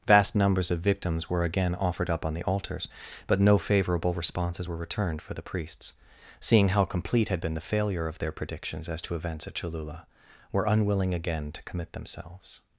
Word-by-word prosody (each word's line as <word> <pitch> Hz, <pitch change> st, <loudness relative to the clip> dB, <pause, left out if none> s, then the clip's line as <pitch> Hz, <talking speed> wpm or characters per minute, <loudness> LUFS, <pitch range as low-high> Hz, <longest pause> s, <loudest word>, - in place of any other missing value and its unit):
Vast 105 Hz, 0 st, +8 dB
numbers 95 Hz, -3 st, +3 dB
of 85 Hz, -, +1 dB
victims 90 Hz, -3 st, 0 dB
were 90 Hz, -1 st, +1 dB
again 90 Hz, +1 st, 0 dB
offered 90 Hz, -1 st, -1 dB
up 85 Hz, -2 st, -1 dB
on 80 Hz, -, -1 dB
the 85 Hz, +2 st, -5 dB
altars, 95 Hz, +1 st, -2 dB, 0.4 s
but -, -, +3 dB
no 100 Hz, +1 st, +7 dB
favorable 90 Hz, -4 st, +1 dB
responses 85 Hz, +1 st, +2 dB
were 85 Hz, -1 st, -5 dB
returned 85 Hz, -1 st, -3 dB
for -, -, -9 dB
the -, -, -9 dB
priests, 85 Hz, -3 st, -5 dB, 0.5 s
seeing 100 Hz, -4 st, +7 dB
how 100 Hz, 0 st, +4 dB
complete 95 Hz, +5 st, 0 dB
had 90 Hz, -3 st, -1 dB
been 80 Hz, -1 st, -3 dB
the 80 Hz, -, -5 dB
failure 100 Hz, -6 st, -1 dB
of 80 Hz, +1 st, -8 dB
their 80 Hz, -, -2 dB
predictions 80 Hz, +1 st, -7 dB
as 80 Hz, 0 st, -3 dB
to 85 Hz, -, -4 dB
events 80 Hz, -1 st, -4 dB
at -, -, -11 dB
Cholula, 80 Hz, -1 st, -6 dB, 0.5 s
were -, -, +1 dB
unwilling 100 Hz, -3 st, +2 dB
again 80 Hz, -3 st, -3 dB
to -, -, -9 dB
commit 85 Hz, -1 st, -7 dB
themselves. 90 Hz, +3 st, -5 dB
90 Hz, 190 wpm, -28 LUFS, 80-100 Hz, 0.5 s, Vast